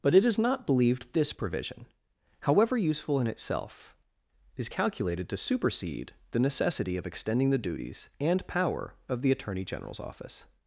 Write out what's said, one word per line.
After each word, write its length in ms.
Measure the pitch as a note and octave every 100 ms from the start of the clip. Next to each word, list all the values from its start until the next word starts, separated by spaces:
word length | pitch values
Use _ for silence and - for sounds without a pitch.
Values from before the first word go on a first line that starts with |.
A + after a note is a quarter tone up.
But 140 | C#3+
it 100 | F3+
is 120 | A#3 A3
not 280 | A#3 -
believed 480 | - C3 A#2+ B2+ -
this 200 | E3 D3
provision, 560 | - G2 D#2 - - A2 _ _ _ _ _
however 360 | - D#3+ A3+ B3
useful 420 | E3 D3+ - C#3
in 80 | A#2
itself, 680 | - - - - - - _ _ _ _ _ _ -
is 120 | A2+
calculated 640 | - G#3+ - F#2 F2 F2+
to 80 | G2
supersede 760 | - B3 B2 - F2 A#1+ - - _
the 80 | A#2
necessity 580 | C3+ - - - F#2+ F2+
of 80 | F2
extending 460 | - - A#2 C3+
the 60 | C3+
duties 520 | G2 D2 B1 - - _
and 260 | D3+ F#3 -
power 480 | F3+ E3+ D2 G1+ - -
of 140 | B2
the 100 | C3
Attorney 320 | C3 - F#2
General's 360 | F#2+ - - -
Office. 460 | - - - - - _